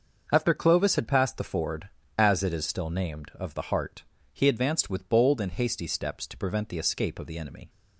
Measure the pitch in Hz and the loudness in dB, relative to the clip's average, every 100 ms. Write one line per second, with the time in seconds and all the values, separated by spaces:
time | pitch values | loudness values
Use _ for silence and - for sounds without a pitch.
0 | _ _ - 147 - - 165 175 196 - | _ _ 0 2 2 2 4 4 4 0
1 | 117 135 131 - - 90 78 80 - _ | 2 2 2 -2 -4 -2 -2 -4 -10 _
2 | _ - 107 95 92 80 - - 82 87 | _ 2 4 4 0 -2 -4 -4 -2 -2
3 | 90 76 73 - 87 78 - 90 73 - | -4 -6 -12 -8 -6 -6 -2 -2 -2 -10
4 | - _ _ - 139 117 131 160 - 92 | -20 _ _ 0 0 2 0 0 -2 -4
5 | - 117 131 131 95 - 123 - 82 - | 2 4 4 2 -2 -2 -2 -2 -6 -4
6 | 76 - - - 92 104 107 85 - - | -6 -6 -12 -6 -2 -2 -2 -4 -4 -2
7 | 90 82 76 82 76 - - _ _ | -4 -4 -8 -6 -8 -10 -18 _ _